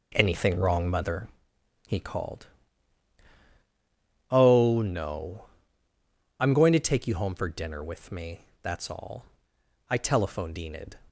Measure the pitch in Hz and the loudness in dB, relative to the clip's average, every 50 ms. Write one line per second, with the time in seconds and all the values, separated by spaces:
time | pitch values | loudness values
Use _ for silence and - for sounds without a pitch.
0 | _ _ - - 107 95 85 - - 101 87 90 95 92 87 87 87 87 87 85 | _ _ 0 2 2 2 2 2 0 0 2 2 2 2 2 2 0 0 -2 -2
1 | 85 85 85 92 113 - - _ _ _ _ _ _ _ _ _ _ _ - 95 | -2 -2 -6 -6 -8 -12 -18 _ _ _ _ _ _ _ _ _ _ _ -6 -6
2 | - - - 87 82 - - - - - _ _ _ _ _ _ _ _ _ _ | -6 -8 -8 -8 -8 -8 -10 -14 -18 -20 _ _ _ _ _ _ _ _ _ _
3 | _ _ _ _ _ - - _ _ _ _ _ _ _ _ _ _ _ _ _ | _ _ _ _ _ -20 -20 _ _ _ _ _ _ _ _ _ _ _ _ _
4 | _ _ _ _ _ _ 131 131 131 127 127 120 120 117 117 117 110 98 90 85 | _ _ _ _ _ _ 4 6 8 8 8 8 6 4 4 2 0 -2 -2 -4
5 | 78 76 76 78 80 85 101 107 - - _ _ _ _ _ _ _ _ _ _ | -6 -6 -6 -8 -8 -10 -12 -14 -18 -20 _ _ _ _ _ _ _ _ _ _
6 | _ _ _ _ _ _ _ _ 131 139 135 143 160 165 165 160 - - 135 127 | _ _ _ _ _ _ _ _ 2 2 6 6 6 6 6 4 2 0 -2 -2
7 | - 123 107 82 95 98 90 - 98 85 78 - 85 80 76 73 76 82 82 - | 0 -2 -4 -2 -2 -4 -4 -4 -6 -6 -4 -8 -8 -8 -8 -10 -8 -10 -10 -10
8 | - - 101 87 82 85 85 - - _ _ _ - 90 85 - - - 87 - | -10 -12 -10 -10 -10 -10 -12 -14 -18 _ _ _ -8 -8 -6 -6 -8 -12 -10 -12
9 | - - - - - - _ _ _ _ _ _ _ _ _ _ _ _ 123 123 | -12 -12 -14 -14 -16 -18 _ _ _ _ _ _ _ _ _ _ _ _ -4 -4
10 | - - 147 120 101 - - - 90 82 82 82 82 80 76 76 - - - - | -2 0 0 0 0 -2 -4 -8 -8 -8 -8 -10 -10 -10 -12 -12 -14 -16 -18 -20
11 | - - | -20 -20